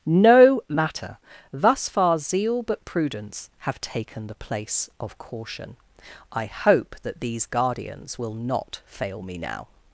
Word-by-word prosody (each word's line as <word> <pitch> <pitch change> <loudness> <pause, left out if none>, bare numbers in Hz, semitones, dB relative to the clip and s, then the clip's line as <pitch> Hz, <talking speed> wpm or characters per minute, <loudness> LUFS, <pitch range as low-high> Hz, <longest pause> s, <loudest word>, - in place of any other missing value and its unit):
No 235 - +9
matter! 155 +1 -3 0.3
Thus 225 - +2
far 175 -5 +3
zeal 210 - -1
but 220 -2 -5
prudence 105 - -5
have - - -6
taken 110 -1 -8
the 110 - -13
place 105 0 -4
of - - -10
caution. 115 -1 -12 0.6
I - - -4
hope - - +2
that - - -8
these 115 -2 -4
guardians 125 0 -4
will 115 -3 -7
not 120 +3 -5
fail 95 -2 -8
me 90 -2 -11
now. 80 - -9
130 Hz, 140 wpm, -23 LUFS, -, 0.6 s, No